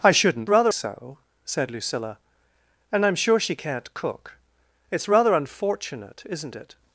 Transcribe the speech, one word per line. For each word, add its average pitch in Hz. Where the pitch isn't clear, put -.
"I 202
shouldn't 143
rather 220
so," 120
said 131
Lucilla. 113
"And 208
I'm 196
sure 226
she -
can't 131
cook. -
It's 180
rather 214
unfortunate, 147
isn't 151
it -